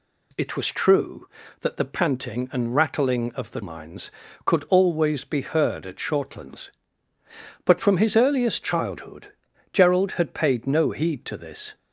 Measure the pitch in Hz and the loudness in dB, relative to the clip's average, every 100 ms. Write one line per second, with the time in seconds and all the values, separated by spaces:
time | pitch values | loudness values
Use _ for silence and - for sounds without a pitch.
0 | _ _ _ - 147 - - - - 190 | _ _ _ -6 -4 -2 -4 0 4 4
1 | - 65 - - - _ 151 - 143 - | 2 -10 -18 -20 -20 _ -6 -4 -6 0
2 | 165 131 123 110 127 127 117 127 156 - | 0 0 -2 -6 -4 -2 0 0 0 0
3 | 131 123 117 123 117 110 95 80 80 92 | 0 0 -2 -4 -8 -8 -8 -10 -10 -12
4 | - - - - - 160 - 185 185 156 | -12 -16 -20 -8 0 0 4 4 4 2
5 | 156 151 - 147 - 160 139 87 92 - | 0 0 -2 -4 0 0 0 -2 -8 -8
6 | - 147 131 - 69 - - _ _ _ | -4 -4 -4 -10 -12 -14 -18 _ _ _
7 | _ _ _ - - - - 175 - 180 | _ _ _ -20 -20 -4 2 4 4 4
8 | 214 220 262 277 240 - - 175 110 85 | 4 4 4 2 0 -2 -2 -2 -2 -6
9 | - 73 - _ _ _ _ - 180 180 | -12 -16 -20 _ _ _ _ 4 4 4
10 | 202 - 170 - 151 123 135 151 143 95 | 0 -2 -2 0 0 2 2 2 2 0
11 | 170 135 - 80 80 78 - - _ | -2 -2 -8 -10 -10 -12 -14 -16 _